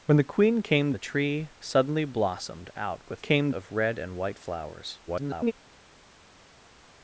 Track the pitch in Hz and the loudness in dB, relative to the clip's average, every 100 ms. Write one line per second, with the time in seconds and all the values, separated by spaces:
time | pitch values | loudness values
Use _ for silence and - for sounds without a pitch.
0 | - 147 139 - 214 233 - 147 143 135 | 6 4 4 4 4 4 2 2 2 -2
1 | - 143 143 147 156 - - 135 135 156 | -2 -2 0 -2 -6 -12 2 4 4 0
2 | 151 120 98 90 - 85 87 - 104 82 | -2 0 0 0 -10 -12 -14 -8 -8 -8
3 | - 117 - 147 143 98 101 104 110 117 | -10 -12 0 2 2 -2 -4 0 0 -2
4 | 90 90 95 101 - 85 78 82 - - | -8 -6 -6 -6 -8 -8 -8 -12 -14 -14
5 | - 87 143 165 233 - - - - - | -6 -4 -4 -2 -4 -4 -20 -20 -20 -20
6 | - - - - - - - - - - | -20 -20 -20 -20 -20 -20 -20 -20 -20 -20